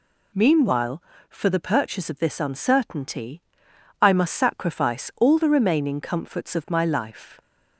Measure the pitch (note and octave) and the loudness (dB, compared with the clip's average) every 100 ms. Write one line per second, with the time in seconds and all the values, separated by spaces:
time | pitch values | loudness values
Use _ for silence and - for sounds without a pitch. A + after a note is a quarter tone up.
0 | _ _ _ F#3+ A#3+ D#4+ A#3 B2 A#2+ C#3+ | _ _ _ 2 4 6 4 2 -2 -6
1 | _ - _ - G3 F3 - A3+ - - | _ -20 _ -2 -2 -2 0 0 0 -6
2 | E3 C#3+ D#3 - C#3+ C3 - C4 - D#3 | -8 -4 -4 -2 -6 -4 0 0 0 -8
3 | C3+ C3+ A2+ D#3+ _ _ _ _ _ _ | -8 -8 -10 -12 _ _ _ _ _ _
4 | G3+ F#3 F3 - B3+ - F3 - C3 A#2+ | 4 4 0 0 -2 -2 -8 -2 -2 -2
5 | - _ B3+ D#4 D#4 D4 G#3 D#3 C#3+ C#3+ | -12 _ 2 4 2 2 2 0 -2 -6
6 | - E3+ D#3 F3 - E3+ - E3 E3+ C#3+ | -4 -6 -6 -12 -6 -8 -2 -2 0 -2
7 | A2 - - - _ _ _ | -4 -14 -20 -20 _ _ _